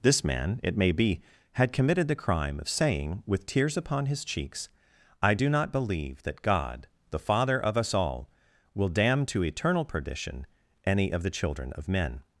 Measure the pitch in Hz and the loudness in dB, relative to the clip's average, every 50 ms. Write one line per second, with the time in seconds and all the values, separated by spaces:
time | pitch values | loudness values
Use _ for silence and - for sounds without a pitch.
0 | - 127 139 - - 76 65 62 65 87 120 127 - 90 - 98 92 90 82 113 | 6 4 4 4 2 0 0 0 0 -2 -2 -2 -2 -2 2 4 2 4 4 4
1 | 113 107 85 - - - - _ _ _ _ - 127 123 - - 131 139 175 185 | 2 2 2 -2 -6 -20 -20 _ _ _ _ 0 0 2 2 2 2 2 2 2
2 | 165 147 147 - - - 90 80 73 71 71 73 73 - - - 160 151 98 71 | 0 0 -2 -2 0 0 0 0 0 -2 -4 -6 -6 -6 -2 0 0 0 0 0
3 | 71 73 87 107 - - 98 90 - - - 135 135 151 147 180 160 - 147 139 | -2 -4 -6 -6 -2 -2 -2 -2 -2 -2 0 2 2 2 0 -4 -4 -4 -4 -2
4 | 143 139 147 139 - - - - 69 65 - - - - _ _ _ _ _ _ | -2 -2 -4 -4 -6 -6 -6 -6 -6 -6 -8 -12 -12 -12 _ _ _ _ _ _
5 | _ _ - _ - 104 107 104 131 143 147 147 - - - 135 127 104 95 80 | _ _ -6 _ 2 2 4 4 2 2 2 2 0 0 -2 -2 0 0 -2 -2
6 | 73 67 67 - - - - - - 107 98 85 69 60 60 57 - _ _ _ | -2 -6 -8 -8 -8 -8 -8 -2 0 2 2 2 0 -4 -8 -12 -14 _ _ _
7 | _ _ - 80 - - 104 113 131 131 131 127 - 107 104 117 113 - - 98 | _ _ -8 -6 0 0 2 2 2 2 0 2 0 0 0 0 0 2 2 2
8 | 90 71 64 62 - _ _ _ _ _ _ _ _ _ _ 101 98 95 82 101 | 2 0 -2 -6 -10 _ _ _ _ _ _ _ _ _ _ 0 0 2 2 2
9 | 104 120 131 143 143 - - 101 87 80 - - - 165 180 175 151 - - 80 | 4 4 4 2 0 0 0 0 0 0 -2 0 0 0 0 0 -2 -2 -4 -4
10 | 67 - - - - - - 65 65 - _ _ _ _ _ _ _ 98 98 101 | -4 -4 -6 -6 -8 -8 -8 -10 -12 -14 _ _ _ _ _ _ _ 0 2 2
11 | 98 90 - 87 85 95 - - - 80 73 69 65 65 - - - - 95 95 | 2 2 0 0 -2 -2 -2 -2 -2 -2 -2 -4 -6 -8 -8 -8 -4 -2 0 0
12 | 85 65 64 65 - _ _ _ | 0 -2 -4 -8 -14 _ _ _